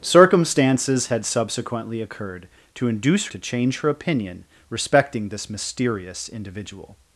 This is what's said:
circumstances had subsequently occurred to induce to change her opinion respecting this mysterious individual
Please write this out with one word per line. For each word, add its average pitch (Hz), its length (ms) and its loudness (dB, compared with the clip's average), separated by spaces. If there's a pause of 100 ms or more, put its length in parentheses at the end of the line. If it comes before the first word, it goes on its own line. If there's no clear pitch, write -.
circumstances 151 1040 6
had 113 180 -2
subsequently 113 760 -4
occurred 95 460 -10 (280)
to 127 120 0
induce 120 400 0
to - 120 -12
change 123 420 -2
her 156 80 0
opinion 104 560 -2 (260)
respecting 117 580 0
this 101 220 -10
mysterious 101 760 -6
individual 98 680 -14 (200)